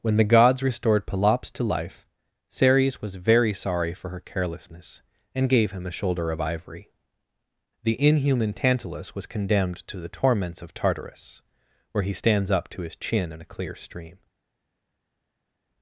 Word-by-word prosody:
When 110 -2 +1
the 110 - +7
gods 120 +4 +6
restored 115 -5 +1
Pelops 100 +2 +1
to - - -4
life, - - -4 0.4
Ceres 135 -1 +3
was 100 -3 -7
very 115 +3 +4
sorry 85 -3 -2
for 95 0 -10
her 90 0 -8
carelessness 85 -2 -7 0.3
and 130 0 +2
gave 115 -6 +3
him 95 -1 -8
a 90 - -5
shoulder 85 -2 -2
of 80 0 -4
ivory. 80 +2 -6 0.9
The 115 +3 0
inhuman 140 -7 +3
Tantalus 130 +2 -1
was - - -7
condemned 100 -3 -1
to 95 - -8
the 85 0 -9
torments 95 -10 0
of 85 - -14
Tartarus, - - -4 0.5
where 105 - 0
he 100 +1 -3
stands 105 -2 +2
up 95 -3 +1
to - - -9
his 85 -2 -8
chin 95 -8 -2
in 80 +1 -13
a 85 - -18
clear - - -7
stream. 90 +2 -14
100 Hz, 160 wpm, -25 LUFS, 90-115 Hz, 0.9 s, the